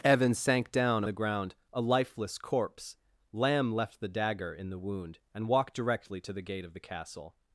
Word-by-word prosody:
Evan 130 -3 +8
sank 125 +1 +3
down 120 -4 +4
the 105 - -1
ground 105 -2 -2 0.2
a 125 - -1
lifeless 120 -4 +1
corpse. - - -2 0.4
Lamb 130 +1 +3
left 110 -2 -2
the 105 - -4
dagger 110 0 -2
in 95 -1 -9
the 95 - -8
wound, 90 -4 -7 0.2
and 110 +2 -4
walked 135 +3 +3
directly 115 -6 -2
to 100 - -8
the 100 - -7
gate 95 0 -7
of 85 - -14
the - - -13
castle. - - -11
110 Hz, 190 wpm, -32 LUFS, 100-125 Hz, 0.4 s, Evan